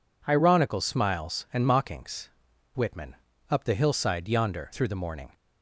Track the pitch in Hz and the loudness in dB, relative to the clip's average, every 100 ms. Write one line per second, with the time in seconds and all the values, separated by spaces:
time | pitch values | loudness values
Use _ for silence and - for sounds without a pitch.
0 | _ _ - 147 170 180 139 101 - 131 | _ _ 0 4 6 6 4 0 -2 0
1 | 101 87 80 - - 123 127 131 - 71 | 0 0 -4 -10 -6 0 2 2 0 -12
2 | - - - _ _ _ _ - 113 90 | -12 -14 -14 _ _ _ _ -4 -4 -4
3 | 71 - _ _ _ 147 - 98 147 - | -14 -16 _ _ _ -2 0 0 2 2
4 | 110 87 92 113 110 85 71 - 123 95 | -2 -2 0 0 0 -4 -10 -4 -2 -2
5 | 87 78 67 _ _ _ | -4 -8 -12 _ _ _